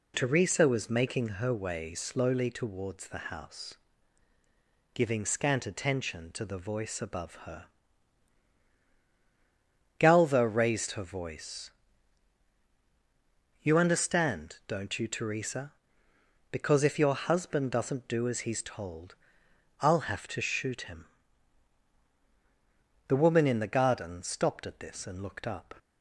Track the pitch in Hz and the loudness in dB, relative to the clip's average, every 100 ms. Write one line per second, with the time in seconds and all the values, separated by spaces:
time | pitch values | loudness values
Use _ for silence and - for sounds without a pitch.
0 | _ - 123 156 180 - 151 117 110 117 | _ -4 2 2 4 6 6 4 0 0
1 | 127 139 113 98 123 113 95 82 80 85 | 2 0 -2 -2 -2 -2 -2 -4 -6 -8
2 | - 127 123 127 123 - 117 95 95 95 | -6 0 2 2 -2 -2 -6 -4 -8 -8
3 | - 82 - 80 71 - - - _ _ | -12 -10 -8 -10 -12 -16 -16 -18 _ _
4 | _ _ _ _ _ _ _ _ _ - | _ _ _ _ _ _ _ _ _ -2
5 | 113 110 101 - 143 131 113 90 143 135 | 0 0 -2 0 0 0 -2 -4 -2 -2
6 | - 87 82 - 101 98 95 107 110 - | -4 -10 -14 -10 -8 -8 -6 -6 -6 -8
7 | 104 95 85 - - 82 - _ _ _ | -8 -6 -8 -12 -14 -16 -18 _ _ _
8 | _ _ _ _ _ _ _ _ _ _ | _ _ _ _ _ _ _ _ _ _
9 | _ _ _ _ _ _ _ _ _ _ | _ _ _ _ _ _ _ _ _ _
10 | 156 175 160 135 117 107 117 110 - - | 8 8 6 4 4 4 2 2 -4 -8
11 | 90 95 85 80 - - - _ _ _ | -8 -8 -8 -10 -14 -14 -16 _ _ _
12 | _ _ _ _ _ _ _ _ _ _ | _ _ _ _ _ _ _ _ _ _
13 | _ _ _ _ _ _ 151 156 175 170 | _ _ _ _ _ _ 4 6 6 2
14 | - 175 156 87 76 - - 101 98 - | 2 2 2 0 -8 -16 -8 -6 -6 -4
15 | 113 - 110 107 104 123 143 _ _ _ | -4 -2 -4 -4 -4 -6 -8 _ _ _
16 | _ _ _ _ _ - - 147 143 - | _ _ _ _ _ -6 2 4 4 2
17 | 147 135 - 175 - 151 131 120 - 139 | 2 2 0 0 0 -2 0 -2 -2 -6
18 | - 117 123 117 117 107 - - 98 82 | -4 -2 -2 -4 -4 -6 -8 -8 -8 -10
19 | 90 - _ _ _ _ _ _ 143 165 | -16 -20 _ _ _ _ _ _ 4 4
20 | - 104 - - - - 131 120 - 82 | 0 -8 -6 -6 -4 -4 -4 -6 -10 -14
21 | 80 _ _ _ _ _ _ _ _ _ | -18 _ _ _ _ _ _ _ _ _
22 | _ _ _ _ _ _ _ _ _ _ | _ _ _ _ _ _ _ _ _ _
23 | - 135 165 165 147 113 104 131 131 120 | 0 4 6 6 4 2 0 2 4 2
24 | 87 87 - - 160 - 92 - 80 - | -4 -10 -10 0 0 0 -12 -12 -14 -12
25 | - 92 98 - 120 90 _ - _ _ | -12 -10 -10 -8 -8 -8 _ -20 _ _